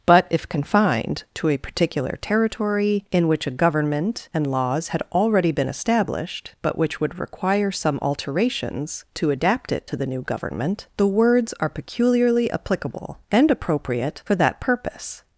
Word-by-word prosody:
But 175 +1 +9
if 165 - -1
confined 185 +5 +1
to 160 - 0
a 145 - +2
particular 150 -1 -2
Territory, 210 -2 +1
in 175 -2 +3
which 160 -2 +1
a 145 - -3
Government 155 - 0
and 150 -4 0
laws 130 +4 -1
had 165 - -2
already 190 -2 +3
been 140 -3 -1
established 215 -6 -2
but - - -2
which 160 -2 -1
would 155 +4 -3
require 195 +3 0
some 155 -6 -1
alterations 145 - -2
to 160 - -1
adapt 175 - +1
it - - -3
to - - -6
the 135 - -3
new 130 0 -5
Government, 165 - -4
the 200 - +4
words 230 +3 +4
are 155 - +1
peculiarly 240 +1 +2
applicable - - -5
and 265 +9 +6
appropriate 145 - -2
for 205 - +2
that 180 - +2
purpose. 245 -1 -3
175 Hz, 155 wpm, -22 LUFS, 150-210 Hz, -, But